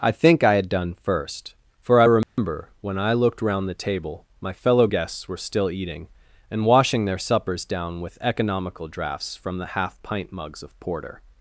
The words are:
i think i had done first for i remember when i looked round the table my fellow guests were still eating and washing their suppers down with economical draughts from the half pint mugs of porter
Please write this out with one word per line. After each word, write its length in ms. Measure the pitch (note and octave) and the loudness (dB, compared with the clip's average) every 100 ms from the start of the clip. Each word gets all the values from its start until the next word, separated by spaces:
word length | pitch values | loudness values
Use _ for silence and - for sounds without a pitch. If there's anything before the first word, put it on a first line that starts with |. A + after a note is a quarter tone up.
i 80 | A2+ | 0
think 320 | - D#3+ E3 | 4 4 6
i 120 | A2+ | 4
had 120 | G2+ F#2 | 4 2
done 280 | F#2+ F2 E2+ | -2 -2 -6
first 540 | - F2 D2 - - _ _ _ | -2 -2 -4 -12 -16 _ _ _
for 220 | - B2 | 4 6
i 40 | |
remember 640 | A#2 A2+ A2 - F2+ D#2 - _ | 8 6 2 -2 -2 -4 -10 _
when 180 | G2+ F#2+ | -6 -2
i 140 | G#2 | 0
looked 300 | A#2+ A#2+ - | 2 2 2
round 260 | A2 G2 F#2+ | -2 0 -4
the 60 | |
table 500 | F2 - F#2+ D#2 E2 _ _ | -4 -4 -4 -6 -12 _ _
my 140 | F#2+ | -10
fellow 340 | F2+ B2+ B2 | -2 2 4
guests 420 | A2+ F#2+ E2 - - | 4 2 -2 -8 -10
were 120 | F2+ | -10
still 320 | - G#2+ F#2+ | -4 -2 -2
eating 380 | F#2 F2+ D#2 F#2 - _ _ _ | -2 -8 -10 -14 -20 _ _ _
and 160 | A2 A2 | -2 4
washing 400 | B2+ C3 A#2 G2+ | 4 4 0 0
their 100 | F#2+ | -2
suppers 480 | - A2 - F2+ | 0 0 0 -6
down 340 | - F#2 E2+ E2+ | -4 -6 -4 -6
with 200 | E2+ - | -10 -6
economical 680 | A#2+ A#2 G#2+ F#2+ F2+ - D#2+ | -4 -2 -2 -2 -6 -8 -12
draughts 460 | F2 D2+ C#2+ - | -6 -6 -6 -10
from 220 | - F#2 F2+ | -10 -8 -8
the 160 | F2+ | -6
half 280 | G2+ F#2 - | -4 -6 -8
pint 280 | - G#2 E2+ | -8 -8 -6
mugs 320 | F#2 D#2 D2+ | -10 -12 -12
of 160 | - _ | -18 _
porter 420 | - E2 B1 - - _ | -8 -8 -8 -16 -20 _